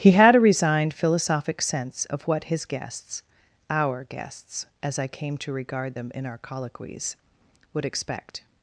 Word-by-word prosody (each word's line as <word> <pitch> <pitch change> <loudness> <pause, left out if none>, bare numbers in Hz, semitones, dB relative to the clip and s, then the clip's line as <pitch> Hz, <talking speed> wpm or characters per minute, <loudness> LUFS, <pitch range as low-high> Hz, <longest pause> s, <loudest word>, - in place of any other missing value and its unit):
He 195 -2 +11
had 220 +5 +11
a - - +10
resigned 155 -8 +5
philosophic 160 -2 +1
sense 130 -4 -1
of 145 +1 -7
what 155 -1 -1
his 165 -2 -3
guests - - -8 0.5
our 140 -4 0
guests, - - -9 0.2
as 145 -2 -3
I 135 - -1
came 145 +2 -7
to 140 +1 -7
regard 130 -1 -6
them 120 0 -9
in 135 - -7
our 115 -3 -8
colloquies 130 -2 -8 0.6
would - - -3
expect. - - -6
145 Hz, 160 wpm, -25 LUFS, 130-160 Hz, 0.6 s, He